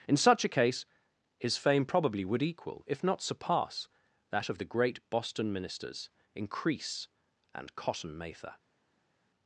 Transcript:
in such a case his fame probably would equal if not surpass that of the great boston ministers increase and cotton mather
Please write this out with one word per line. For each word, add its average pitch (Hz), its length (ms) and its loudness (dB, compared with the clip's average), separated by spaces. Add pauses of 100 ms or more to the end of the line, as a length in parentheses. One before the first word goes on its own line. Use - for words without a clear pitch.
in 139 100 6
such 240 260 6
a 208 60 0
case 123 360 2 (540)
his - 180 0
fame 139 280 4
probably 123 400 0
would 117 180 0
equal - 440 -6
if - 160 -4
not 185 180 0
surpass - 680 -2 (420)
that 104 200 -2
of 101 80 -4
the 101 80 -4
great 120 340 0 (100)
boston 110 420 -2
ministers 92 580 -8 (260)
increase - 720 -4 (460)
and 65 220 -12
cotton - 420 -6
mather 82 360 -10 (920)